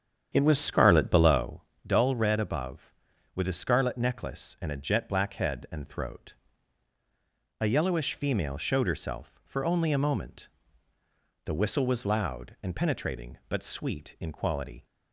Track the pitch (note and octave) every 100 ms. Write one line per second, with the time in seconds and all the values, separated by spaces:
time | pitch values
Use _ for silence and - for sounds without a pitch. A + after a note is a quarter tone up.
0 | _ _ _ C#3+ D3 C#3+ - - A2 E2
1 | C#2+ E2+ E2 C2+ A#1+ D2+ _ _ - G2
2 | B2+ B2 G#2+ G#2+ G#2 D#2 C2 C2 - _
3 | _ _ _ - F2+ - - B2+ B2+ B2
4 | B2 - C#2 - - - D#2+ C#2+ C#2 G#2+
5 | - F#2+ G2+ - E2+ C2 - D#2+ C#2 -
6 | B1 A1 - - _ _ _ _ _ _
7 | _ _ _ _ _ _ G#2+ B2+ F3+ F3
8 | C#3+ - C#3+ A2+ D2 C#2+ - C3+ G#2 D2+
9 | - A#1 - _ _ C3+ D#3 F3 E3 C#3+
10 | D3 B2 C2 - - _ _ _ _ _
11 | _ _ _ _ - D#2+ G2+ - B2+ B2
12 | G2 G#2+ F2 B1 A#1+ - F#2 E2 E3+ C3
13 | - B1 A#1 D2 _ G2 - - D3 D#2
14 | - - D#2+ - F#2+ D2 C#2 A#1+ _ _
15 | _